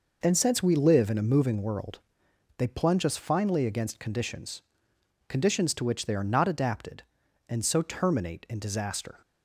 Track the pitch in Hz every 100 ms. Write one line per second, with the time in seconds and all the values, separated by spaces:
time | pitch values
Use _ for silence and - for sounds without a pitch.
0 | _ _ 175 180 247 247 185 160 147 156
1 | 107 107 107 143 131 107 104 101 101 -
2 | _ _ _ _ _ - 127 - 165 180
3 | 160 - - 160 208 170 120 110 110 -
4 | - 107 117 - - - _ _ _ _
5 | _ _ _ 135 196 - 165 - 120 113
6 | - 101 101 123 180 156 127 107 - -
7 | - _ _ _ _ 117 - 160 160 -
8 | 185 139 87 85 - 110 104 104 101 -
9 | - - _ _